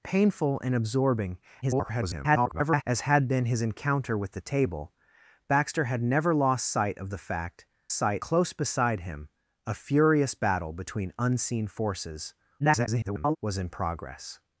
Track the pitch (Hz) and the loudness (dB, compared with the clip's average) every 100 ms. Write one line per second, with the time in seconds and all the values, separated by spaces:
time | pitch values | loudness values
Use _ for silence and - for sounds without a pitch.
0 | - 190 208 - 147 139 127 123 110 131 | 0 4 4 2 -2 0 0 0 2 2
1 | 135 113 95 90 _ - 135 127 110 113 | 2 2 -2 -6 _ -6 -2 0 -2 -2
2 | 92 76 143 151 - - 147 151 - 123 | -2 -2 2 4 4 0 0 0 0 -2
3 | 143 147 127 131 120 120 113 107 143 143 | 2 2 2 0 0 0 -2 -2 -2 -2
4 | 123 107 98 - - 139 123 80 76 _ | -2 -4 -4 -8 -4 0 0 -2 -10 _
5 | _ _ - _ _ 139 147 - 127 123 | _ _ -20 _ _ 2 2 -2 -2 0
6 | 120 139 165 156 135 127 - 123 104 - | 2 2 2 4 4 2 0 0 0 -2
7 | 95 98 - 87 85 - _ _ _ - | -8 -8 -6 -6 -6 -10 _ _ _ -2
8 | 113 104 - 165 180 - 147 - 120 107 | 0 0 0 0 0 -2 -4 0 0 0
9 | 87 73 76 _ _ _ - 107 - 143 | -6 -10 -12 _ _ _ -8 -8 0 4
10 | 156 151 135 - 107 92 82 85 92 107 | 6 4 2 0 0 0 -2 -8 -6 -4
11 | 92 - 123 123 - 117 107 - 107 92 | -6 -2 0 0 0 -2 -4 -2 -4 -4
12 | 82 78 - _ _ _ 151 143 113 117 | -8 -10 -12 _ _ _ 2 4 2 0
13 | 104 101 143 156 107 95 87 - 87 82 | -2 -2 -2 0 -2 -2 -4 -2 -2 -2
14 | 69 65 - - _ _ | -8 -12 -14 -16 _ _